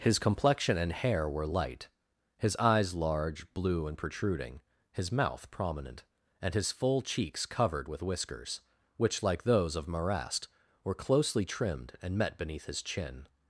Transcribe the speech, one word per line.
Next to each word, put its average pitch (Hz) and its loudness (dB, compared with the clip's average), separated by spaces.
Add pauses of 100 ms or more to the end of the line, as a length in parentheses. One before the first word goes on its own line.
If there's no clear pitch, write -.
His 113 4
complexion 113 2
and 87 0
hair 87 0
were 76 -2
light, 78 -2 (480)
his 107 2
eyes 107 4
large, 80 0
blue 90 2
and 76 -4
protruding, 76 -2 (300)
his 90 -4
mouth 120 -2
prominent, 73 -4 (360)
and 92 0
his 101 2
full 131 2
cheeks - -4
covered 76 0
with 76 -8
whiskers, 85 -6 (340)
which - 0
like 90 0
those 92 4
of 78 -4
Marrast, 85 -2 (380)
were 95 0
closely 131 2
trimmed 76 -4
and 92 -2
met 101 0
beneath 78 -6
his - -6
chin. 67 -8 (200)